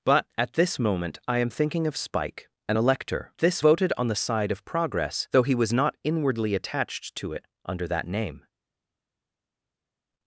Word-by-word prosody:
But -, -, +5 dB
at 120 Hz, +1 st, 0 dB
this 170 Hz, -1 st, +2 dB
moment 90 Hz, -8 st, -1 dB
I 125 Hz, 0 st, +1 dB
am 120 Hz, 0 st, +2 dB
thinking 155 Hz, +4 st, -1 dB
of 155 Hz, -, -1 dB
Spike, -, -, -4 dB, 0.2 s
an 110 Hz, -, +2 dB
elector 130 Hz, +4 st, 0 dB
this 170 Hz, -1 st, +2 dB
voted 160 Hz, +4 st, +5 dB
on 125 Hz, -, 0 dB
the 110 Hz, -, 0 dB
side 105 Hz, -1 st, 0 dB
of 100 Hz, -1 st, -4 dB
Progress 165 Hz, -1 st, -1 dB
though 130 Hz, -, +7 dB
he 130 Hz, +1 st, +2 dB
was 115 Hz, -2 st, +1 dB
not 140 Hz, +5 st, +2 dB
inwardly 130 Hz, -10 st, 0 dB
attached 95 Hz, -, -4 dB
to -, -, -5 dB
it -, -, -8 dB, 0.2 s
under 90 Hz, -1 st, -4 dB
that 85 Hz, -1 st, -2 dB
name. 95 Hz, -5 st, -5 dB
120 Hz, 170 wpm, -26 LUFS, 105-150 Hz, 0.2 s, though